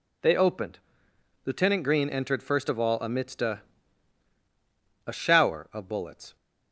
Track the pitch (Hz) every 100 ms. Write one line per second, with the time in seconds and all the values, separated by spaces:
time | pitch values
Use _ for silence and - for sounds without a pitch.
0 | _ _ 156 175 185 185 92 - _ _
1 | _ _ _ _ - - 190 196 135 151
2 | 143 135 127 131 - 143 - 117 117 113
3 | 113 127 127 - 117 101 _ _ _ _
4 | _ _ _ _ _ _ _ _ _ _
5 | - - - 170 120 80 - 110 92 104
6 | 85 69 - _ _ _ _